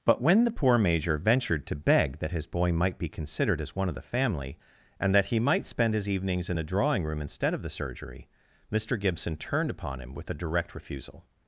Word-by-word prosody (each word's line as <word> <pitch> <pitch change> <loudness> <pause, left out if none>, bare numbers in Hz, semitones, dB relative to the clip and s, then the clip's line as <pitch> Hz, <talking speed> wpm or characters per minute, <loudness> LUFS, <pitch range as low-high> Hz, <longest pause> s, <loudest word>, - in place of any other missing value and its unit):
But - - +4
when 185 - +6
the 235 - +1
poor 130 - +4
major 85 -6 +2
ventured 110 - +2
to - - -3
beg 75 -1 +3
that 80 - -3
his 80 -3 -3
boy 85 +1 0
might 85 +2 +1
be 85 - -3
considered 80 -1 -1
as - - -7
one 95 0 0
of 90 - -3
the - - -8
family, 105 - -2 0.4
and 95 0 +2
that 100 -1 +5
he 115 - +1
might 125 +5 +2
spend 115 -2 +1
his 105 -2 0
evenings 95 -2 -1
in 90 - -1
the 80 - -1
drawing 95 +1 +1
room 75 0 -3
instead 75 - -1
of - - -5
the - - -6
surgery, - - -7 0.4
Mister 110 +3 0
Gibson 85 -5 0
turned - - -1
upon 65 -1 -6
him 65 +2 -11
with - - -9
a - - -2
direct 85 0 -2
refusal. 70 -3 -10
90 Hz, 225 wpm, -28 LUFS, 80-110 Hz, 0.4 s, when